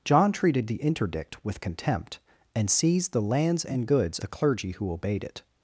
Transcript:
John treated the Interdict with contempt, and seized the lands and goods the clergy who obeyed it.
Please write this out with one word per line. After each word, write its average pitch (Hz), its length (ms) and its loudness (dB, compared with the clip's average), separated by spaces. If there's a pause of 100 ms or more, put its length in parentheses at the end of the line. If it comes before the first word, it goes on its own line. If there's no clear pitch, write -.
John 175 280 6
treated 131 360 2
the 113 140 -4
Interdict 92 600 -2
with 104 180 -6
contempt, 90 580 -4 (340)
and 107 160 0
seized 175 440 2
the 113 80 2
lands 151 420 0
and 127 240 -2
goods 110 340 2
the 98 80 -6
clergy 107 460 -2
who 95 180 -4
obeyed 98 320 -4
it. - 200 -12 (200)